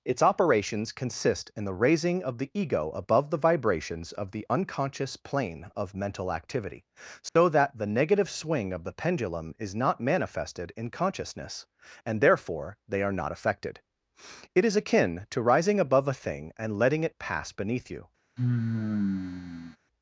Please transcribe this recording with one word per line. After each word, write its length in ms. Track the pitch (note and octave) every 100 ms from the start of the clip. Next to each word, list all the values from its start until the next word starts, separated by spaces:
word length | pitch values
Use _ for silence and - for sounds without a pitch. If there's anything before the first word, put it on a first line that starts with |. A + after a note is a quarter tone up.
Its 200 | - B2+
operations 680 | E3 G3+ F3 A2 G2 G#2+ A2
consist 600 | - B2+ - C3 G2 -
in 80 | -
the 120 | G2+
raising 480 | F#2 B2 E3 E3+ F3+
of 160 | F3 A#2+
the 100 | C3+
Ego 340 | G3+ E3+ F#2 D#2
above 400 | F2+ F#2 A2+ D3
the 80 | D#3+
vibrations 760 | E3 E3 A#2 E2 - E2 E2+
of 200 | - G2
the 160 | G#2+ -
Unconscious 680 | B2+ G3 - C3+ - C#3
Plane 540 | - - C#3 G#2 D#2+ E2
of 180 | - F#2+
mental 380 | F#2+ G2+ - F#2
activity, 520 | E2 - C3 G2 A#1+ _ _ - -
so 260 | - E3 F3
that 280 | D3 C#3 G#2+
the 80 |
negative 420 | G#2 A2 D3+ G3+ F#3
swing 460 | - D3+ D3+ F#2+
of 100 | F2+
the 100 | F2
pendulum 600 | - E3 F3+ G#2 E2 D#2+ -
is 160 | G#2
not 260 | G#2 C3+ -
manifested 720 | A#2+ F3 G#2 - D2 - F2
in 140 | - F#2
consciousness, 760 | - F#3 - F2 - C#2 - - _ - -
and 160 | - A2
therefore 600 | C#3+ F#3+ - D#2+ D2+ G#2 _
they 160 | G2+
are 100 | G2+
not 180 | F#2+ D2
affected. 480 | E2+ - - - - _ _ _ _ - - -
It 100 | F3+
is 100 | A3
akin 520 | G3+ - A3 G#2 G2+ G#2+
to 120 | -
rising 380 | A#2 C#3 F3 G#3
above 280 | D3 C3 C#3
a 100 | C3
thing 340 | G#2+ C#2+ D#2 -
and 220 | A2 G#2
letting 240 | B2 D#3
it 160 | D#3+ _
pass 320 | - E2 -
beneath 400 | - G2+ A#2+ -
you. 180 | D2 - _ _ - B2 A#2+ A2+ A2+ G#2+ G#2+ G2 F#2+ F#2 F2+ F2+ E2+ E2+ D#2 _ _